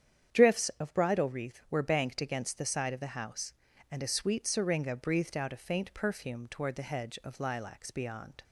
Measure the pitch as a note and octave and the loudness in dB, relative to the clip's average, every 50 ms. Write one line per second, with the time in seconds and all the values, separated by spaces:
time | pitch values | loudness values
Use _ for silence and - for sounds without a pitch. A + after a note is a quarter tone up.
0 | _ _ _ _ _ _ _ - A#3+ A#3 G#3+ - - - - _ D3+ D3 _ - | _ _ _ _ _ _ _ 10 10 10 10 4 -4 -4 -4 _ -8 -2 _ 2
1 | E3+ F3 G3+ F#3 D3 C3 B2+ B2+ A#2 B2+ - - - - - D#3 C#3+ - D#3+ D3+ | 4 4 4 2 2 0 -2 -6 -8 -8 -10 -16 -10 -2 0 0 2 4 2 2
2 | C3+ B2+ - - D3+ C3 C#3 C3 B2 - - - D3 - - D3+ C3+ C3 C3 B2+ | 2 0 -2 -4 -4 -2 -2 -4 -4 -4 -6 -4 -4 -2 -2 -2 -2 -2 -4 -4
3 | C#3 C3+ B2 C3 A2+ G#2+ - - - - _ _ _ _ _ - - _ D3 C#3 | -6 -8 -6 -8 -8 -8 -8 -10 -10 -10 _ _ _ _ _ -20 -14 _ -8 -6
4 | C#3 B2+ - - - G3+ G#3+ A#3 - - - A3+ G3+ F3+ E3+ D#3 C#3 C3 B2 B2+ | -4 -2 -2 0 2 0 0 0 0 0 0 2 2 2 2 2 2 -2 -4 -2
5 | - D#3+ D#3+ E3+ E3+ - - D3+ C3+ C3+ C3 - - - F3 F#3 F#3+ - _ - | 0 2 2 2 2 0 -2 -4 -4 -4 -6 -10 -6 -4 -2 -2 -2 -6 _ -2
6 | - G#3 G3 - - C3 A#2+ A#2 A#2+ A#2 - - D3 C3+ B2+ C#3 C3+ - D3 C3 | -2 -2 -2 -2 -8 -8 -8 -8 -10 -12 -6 -4 -4 -4 -4 -6 -6 -4 -4 -4
7 | A#2 A#2 - - - C3+ B2 - C#3 C3 B2 A#2+ G#2+ - - - - - _ C3+ | -4 -6 -10 -12 -12 -12 -8 -4 -4 -4 -4 -4 -6 -10 -12 -14 -16 -10 _ -6
8 | B2 A#2 A2+ A2 - - C#3 - - _ | -6 -4 -6 -8 -12 -14 -16 -18 -20 _